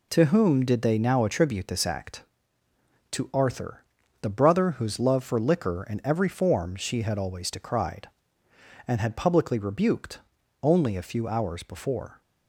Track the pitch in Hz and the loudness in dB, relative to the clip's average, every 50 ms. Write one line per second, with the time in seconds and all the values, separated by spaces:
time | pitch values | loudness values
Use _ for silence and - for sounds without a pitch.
0 | _ _ - 170 160 135 170 220 220 185 139 131 127 123 123 117 117 113 110 107 | _ _ 4 4 6 6 6 4 6 6 4 4 4 2 2 2 4 2 2 2
1 | 113 123 131 131 110 101 - - 170 143 110 95 90 - 92 - - 87 78 64 | 2 2 2 2 2 0 2 0 0 0 0 -6 -6 -6 -4 -4 -2 -2 -4 -6
2 | - - - - - _ _ _ _ _ _ _ _ _ _ _ _ _ _ _ | -8 -14 -18 -18 -20 _ _ _ _ _ _ _ _ _ _ _ _ _ _ _
3 | _ _ - - - - - 135 135 123 - - - 87 - - _ _ _ _ | _ _ -8 -8 -6 -2 0 0 0 0 -2 -6 -10 -12 -12 -16 _ _ _ _
4 | _ _ _ _ - 107 101 101 131 156 175 185 185 180 143 - 117 107 101 - | _ _ _ _ -6 -6 2 6 6 6 6 6 2 0 -2 -2 -4 -4 -2 0
5 | 117 131 131 131 123 - 131 117 110 131 175 175 - 95 87 90 98 - 104 98 | 2 2 2 2 0 -2 -2 0 2 2 0 0 0 -4 -4 -4 -6 -6 -8 -4
6 | - 135 156 170 196 180 - - 190 180 151 101 85 90 95 95 - - - 117 | -2 -2 0 0 0 -2 0 0 2 2 2 0 0 -6 -8 -8 -6 -4 -4 -2
7 | 104 113 107 101 98 92 92 90 90 - - 95 - - 127 117 95 80 - - | -2 -2 -2 -2 -4 -6 -6 -6 -8 -8 -8 -10 -8 -4 -2 -2 -2 -2 -4 -10
8 | - - _ _ _ _ _ _ _ _ _ _ - - - - - - 123 107 | -18 -20 _ _ _ _ _ _ _ _ _ _ -20 -20 -20 -14 -4 -2 -2 0
9 | 104 113 110 - - 180 175 165 - - - 113 101 101 101 - 202 233 139 - | 0 -2 -4 0 0 4 4 4 2 2 -4 -2 -2 -4 -2 0 0 0 0 -2
10 | - - - - _ _ _ _ _ _ _ _ - 143 170 180 151 120 98 90 | -6 -16 -18 -20 _ _ _ _ _ _ _ _ 2 2 4 4 2 0 -2 -4
11 | - - - 117 113 - 110 117 110 87 82 85 - - - - - 139 131 101 | -8 -4 -4 -4 -4 -2 -2 -2 -2 -2 -6 -8 -10 -12 -14 -8 -6 -4 -4 -4
12 | - - - _ _ _ _ _ _ | -6 -10 -16 _ _ _ _ _ _